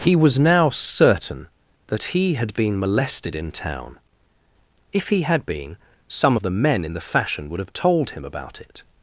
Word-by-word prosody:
He 175 +1 +5
was 155 -5 +5
now 165 0 +5
certain - - +2 0.4
that 110 - -1
he 180 0 0
had 115 -7 -4
been 105 -3 0
molested 95 -3 -1
in 80 0 -7
town; - - -8 0.9
if 200 -1 -2
he 205 -3 +2
had 160 -2 0
been 70 -2 -8 0.3
some - - +3
of - - 0
the 95 - -3
men 110 - +1
in 80 - -8
the 85 - -7
Fashion 75 -1 -2
would 85 +3 -8
have 95 -1 -8
told 170 -7 +1
him - - -12
about - - -11
it. - - -19
120 Hz, 185 wpm, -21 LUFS, -, 0.9 s, He